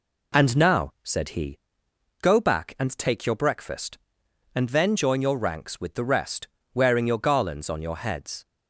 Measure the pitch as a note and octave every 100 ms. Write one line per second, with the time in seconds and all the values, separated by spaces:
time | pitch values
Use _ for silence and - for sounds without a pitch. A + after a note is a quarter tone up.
0 | _ _ _ C#3+ C#3 C3 E3+ C#3+ C#2 _
1 | - E2+ D2+ - C#2+ C#2 _ _ _ _
2 | _ _ F3 A3+ F#3+ F2 - - C3 -
3 | - A2+ - A2+ C#3+ A#2+ - C#2+ - -
4 | _ _ _ _ _ B2+ B2 C#3+ F#3 G#3+
5 | C#3 C3 C3+ C#3 G2+ D#2 - - F2 -
6 | A#2+ B2 C#2 - - _ _ B2 B2+ A#2+
7 | A#2 A2+ D3 C#3 F#2+ D2 - D#2 D#2+ D#2+
8 | A#2 D2+ - - _ _